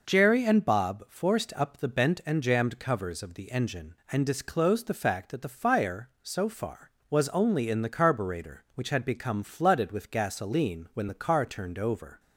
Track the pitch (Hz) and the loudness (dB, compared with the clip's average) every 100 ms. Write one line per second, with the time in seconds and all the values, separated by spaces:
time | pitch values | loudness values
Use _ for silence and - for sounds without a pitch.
0 | - 190 202 240 233 214 - 107 92 101 | 2 6 6 6 4 4 4 2 2 -4
1 | - - 175 220 - - 143 - 131 123 | -14 -4 0 0 -2 -4 -4 -2 -4 2
2 | 131 175 - 156 123 123 120 113 - 117 | 2 0 -2 -2 2 2 2 -2 -4 -2
3 | 92 82 95 87 95 127 117 87 80 - | -4 -8 -10 -12 -6 -2 -2 -4 -12 -18
4 | - 135 139 131 - - 165 226 233 - | -4 0 0 -2 -4 2 2 2 -2 0
5 | 120 95 - 123 143 - 233 254 101 90 | 0 0 -6 -10 -10 -2 2 2 0 -4
6 | 120 _ - - 214 - 87 - - _ | -14 _ -8 -4 -4 -4 -10 -10 -20 _
7 | _ 147 143 180 233 175 113 110 113 - | _ 0 2 2 2 2 0 0 -2 2
8 | 165 123 95 85 78 69 _ - 127 135 | 2 4 -2 -4 -8 -16 _ -10 -4 -2
9 | 131 117 127 104 98 - 170 165 95 101 | -2 -4 -2 -4 -6 0 2 4 0 -4
10 | - 113 101 - 101 143 120 82 82 - | -4 -2 -2 -4 -2 0 0 -4 -10 -6
11 | 101 98 - 160 117 - 90 87 110 110 | -6 -6 0 0 0 -6 -8 -4 -4 -4
12 | 69 - _ | -8 -20 _